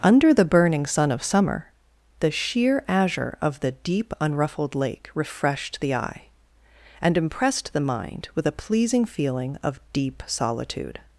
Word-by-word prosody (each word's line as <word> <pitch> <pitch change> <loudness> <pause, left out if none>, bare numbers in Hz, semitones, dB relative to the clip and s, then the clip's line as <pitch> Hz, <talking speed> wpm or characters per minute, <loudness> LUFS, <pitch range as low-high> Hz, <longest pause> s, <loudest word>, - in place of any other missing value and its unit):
Under 270 - +9
the 205 -9 +6
burning 165 -3 +4
sun 150 0 +2
of 120 +2 -3
summer, 200 0 +2 0.5
the 160 -3 +3
sheer 255 - +1
azure 190 -2 +1
of 150 -2 -2
the 130 -3 -2
deep 180 - -3
unruffled 150 -1 -1
lake 135 -3 -4
refreshed 145 -2 -3
the 140 -2 -1
eye, 120 - -5 0.7
and 170 +1 +4
impressed 255 - 0
the 150 - 0
mind 125 -6 -5
with 160 -1 -2
a 150 - +3
pleasing 230 +7 +1
feeling 135 - -3
of 145 -2 -4
deep 135 -1 -3
solitude. 115 -1 -4
150 Hz, 150 wpm, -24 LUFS, 140-190 Hz, 0.7 s, Under